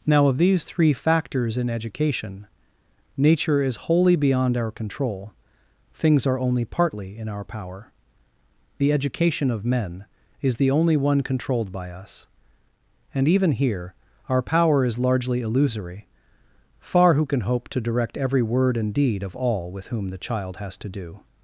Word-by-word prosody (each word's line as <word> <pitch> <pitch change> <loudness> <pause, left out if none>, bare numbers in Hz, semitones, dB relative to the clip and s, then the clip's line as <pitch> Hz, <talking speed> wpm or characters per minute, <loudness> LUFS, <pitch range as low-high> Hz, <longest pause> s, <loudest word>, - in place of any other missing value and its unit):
Now 145 -1 +5
of 135 -1 +1
these 180 -1 +4
three 160 -3 +2
factors 130 -7 0
in 120 -1 -1
education 115 -3 -4 0.7
nature 150 0 +4
is 130 -3 -3
wholly 175 +1 +5
beyond 130 -4 +2
our 115 -2 -2
control, 110 -3 -6 0.6
things 150 -4 +3
are 130 -1 +1
only 125 -1 0
partly 105 - -2
in 110 -1 -7
our 100 -1 -6
power; 95 0 -11 0.9
the 145 +1 +2
education 145 -1 0
of 110 -1 -5
men 105 -6 -2 0.4
is 130 -4 +1
the 135 +2 +2
only 160 +3 +3
one 145 0 +2
controlled 125 -5 -2
by 90 -1 -8
us; 95 +2 -11 0.9
and 135 +1 +1
even 185 -1 +4
here 105 -9 -2 0.4
our 130 0 +2
power 155 -2 +3
is 120 -1 -1
largely 125 0 +1
illusory, 110 -6 -1 0.7
far 180 -3 +5
who 155 +1 +2
can 135 -4 -1
hope 125 +4 -2
to 130 - -3
direct 120 0 -2
every 135 -1 +1
word 125 +1 +1
and 105 -2 -2
deed 120 -8 +1
of 95 -3 -7
all 115 -9 -2
with 95 0 -11
whom 100 -6 -4
the 95 - -11
child 100 -6 -4
has 100 -2 -7
to - - -9
do. 95 -4 -10
125 Hz, 160 wpm, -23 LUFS, 105-145 Hz, 0.9 s, Now